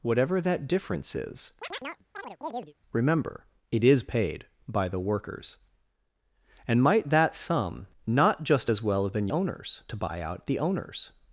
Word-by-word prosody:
Whatever 130 +11 +2
that 175 -5 -1
difference 185 +6 -2
is, - - -8 1.4
remember, 140 +5 0 0.3
it 115 0 +1
is 135 0 +8
paid 110 -4 -2 0.2
by 95 -2 0
the 90 0 -4
workers; 105 +2 -5 1.1
and 120 +2 +5
might 195 +2 +4
that 160 +1 +5
sum 155 - 0 0.2
not 140 +6 +4
just 140 -6 +3
as 110 -2 +2
well 100 -2 +1
have 100 - -3
been 105 -2 -1
owners 180 +3 -3
to 115 - -7
buy 85 -3 -5
out 80 - -8
the - - 0
owners? - - -3
120 Hz, 145 wpm, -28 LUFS, 105-155 Hz, 1.4 s, is